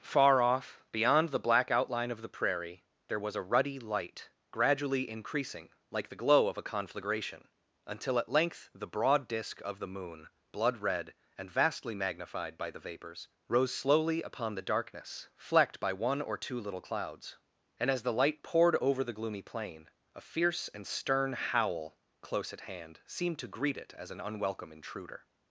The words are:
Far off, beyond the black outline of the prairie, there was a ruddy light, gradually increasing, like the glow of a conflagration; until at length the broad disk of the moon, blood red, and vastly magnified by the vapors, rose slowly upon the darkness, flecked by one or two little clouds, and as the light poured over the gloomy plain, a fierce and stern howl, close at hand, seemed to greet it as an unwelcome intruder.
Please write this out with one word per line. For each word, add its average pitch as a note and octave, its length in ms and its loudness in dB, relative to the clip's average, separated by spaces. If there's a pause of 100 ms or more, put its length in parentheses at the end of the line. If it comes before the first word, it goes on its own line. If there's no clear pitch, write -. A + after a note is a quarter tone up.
Far C#3 400 8
off, B2+ 500 0
beyond C3+ 380 4
the C#3 100 0
black A#2 320 4
outline A#2+ 400 2
of A2+ 100 -6
the A2 80 -8
prairie, F2 540 -2 (240)
there G#2+ 120 -2
was G#2 160 -4
a G#2 60 0
ruddy C3 380 2
light, G#2 500 -4 (200)
gradually C3+ 580 2
increasing, A2 640 -8 (200)
like G#2+ 200 -4
the G2 80 -12
glow B2 300 6
of F#2+ 100 -2
a G2+ 60 -6
conflagration; G2+ 840 -4 (380)
until A#2+ 340 -2
at - 120 -4
length D#3+ 420 0
the G2+ 140 -8
broad A#2+ 400 2
disk A2+ 340 -6
of G2 180 -6
the G2+ 80 -4
moon, F2 400 -10 (240)
blood A2+ 280 0
red, F#2 340 -2 (240)
and G2 140 -8
vastly B2+ 440 0
magnified F2 640 -4
by E2+ 140 -4
the E2 80 -12
vapors, E2+ 500 -12 (180)
rose B2+ 260 2
slowly D#3+ 480 2
upon A2 340 -6
the F#2+ 60 -4
darkness, - 760 -4
flecked - 420 2
by G2 140 0
one B2 280 0
or G#2+ 160 -4
two B2 220 -4
little G2 220 -4
clouds, F2 560 -6 (420)
and B2+ 100 2
as B2+ 140 0
the A#2+ 100 2
light C3+ 300 2
poured E3+ 340 6
over C3 280 2
the A#2 80 -6
gloomy G#2+ 300 -4
plain, F2+ 460 -8 (240)
a A#2+ 80 -14
fierce E3+ 480 -2
and - 180 -10
stern C3+ 460 0
howl, F#2 600 0 (260)
close - 320 -4
at G2+ 100 -12
hand, E2+ 440 -12
seemed F3 340 -4
to A#2+ 80 -8
greet B2 300 -4
it - 200 -14
as F#2 140 -10
an F#2 80 -8
unwelcome G2 540 -4
intruder. - 520 -12 (240)